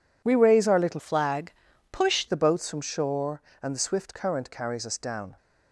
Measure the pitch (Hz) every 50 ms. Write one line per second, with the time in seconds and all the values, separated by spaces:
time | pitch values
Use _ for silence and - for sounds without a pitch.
0 | _ _ _ _ _ 233 254 247 226 226 220 226 202 214 196 180 175 170 - 156
1 | - - 160 151 151 143 139 147 165 - _ _ _ _ _ _ _ _ - -
2 | 381 381 - - - _ 180 147 156 151 165 170 - - - 147 143 - - -
3 | 151 139 139 143 139 143 151 147 _ _ _ _ - 139 139 127 - - 190 196
4 | - - - - - 190 165 135 123 - - - 123 117 120 117 110 113 - -
5 | - 127 113 107 101 95 95 _ _ _ _ _ _ _